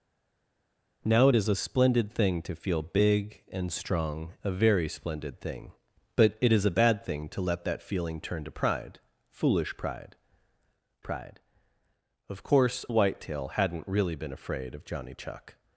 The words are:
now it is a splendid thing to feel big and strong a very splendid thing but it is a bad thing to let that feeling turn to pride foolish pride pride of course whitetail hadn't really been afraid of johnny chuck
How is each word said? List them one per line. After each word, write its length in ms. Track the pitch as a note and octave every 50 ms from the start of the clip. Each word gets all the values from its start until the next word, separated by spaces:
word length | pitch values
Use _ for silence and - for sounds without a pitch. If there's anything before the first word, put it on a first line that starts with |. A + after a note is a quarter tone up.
| _ _ _ _ _ _ _ _ _ _ _ _ _ _ _ _ _ _ _ _ _
now 240 | G#2+ A2 A#2 C3 C#3
it 80 | B2+
is 140 | A2+ G2
a 80 | G#2+ G2+
splendid 560 | - - - _ C3 B2+ C3 A#2 A#2+ A2 G2+
thing 300 | - - G#2+ F#2+ F2+ E2+
to 120 | - - E2+
feel 280 | - - G2 F2 D#2+
big 640 | D#2 E2+ - G#2 G#2 G#2 G#2 G#2 G2+ G#2+ - - _ _
and 220 | - F#2+ F#2 F2
strong 640 | - - - - F#2+ E2+ D#2+ D#2 D2+ D#2 D#2+ E2 - _ -
a 60 | G#2
very 360 | F#2 F#2 G#2+ A2 G#2 F#2 E2
splendid 540 | D#2 - - - E2+ D#2+ D2+ C#2+ D2 C2+ -
thing 320 | - E2+ C2+ A#1 A1 - - _ _ _ _ _ _ _ _
but 220 | - A2+ G#2+ - -
it 100 | B2 A#2
is 140 | A2+ G#2+ F#2+
a 40 | G2+
bad 320 | E2+ - A#2 A#2 A2+ G#2
thing 240 | - - D#2 D2 D#2 D#2
to 120 | - -
let 240 | F#2 F2+ F2 E2+ -
that 160 | F#2 E2+ -
feeling 400 | - - G2+ F2+ E2+ E2 D#2+ D#2
turn 240 | - - F2+ D#2+ D2
to 60 | D2+
pride 480 | - - - A#2+ E2+ B1+ A1 - - - _ _ _ _ _ _
foolish 460 | _ - - C#3+ G#2 F2 D#2 - - -
pride 360 | - D#2 B1+ A1 G1+ - - _ _ _ _ _ _ _ _ _ _ _ _ _ _ _ _ _ _
pride 340 | - E2 C2+ A1 G1+ - - _ _ _ _ _ _ _ _ _ _ _ _ _ _ _ _ _
of 160 | - G2+ - -
course 400 | - C#3+ C3+ B2+ A#2+ - - - -
whitetail 560 | A#2 A2+ G2+ G2 - - - - D2+ D2 C2+ -
hadn't 400 | - - G2 F2+ E2+ E2 - -
really 260 | F#2+ G#2 G2 F2 E2
been 180 | C#2+ D2+ C#2
afraid 440 | C2+ - - - D#2+ C2+ C2 B1+ B1+
of 80 | D2+ -
johnny 320 | - E2+ C#2+ B1+ B1+ B1+
chuck 400 | - - - - - _ - - _ _ _ _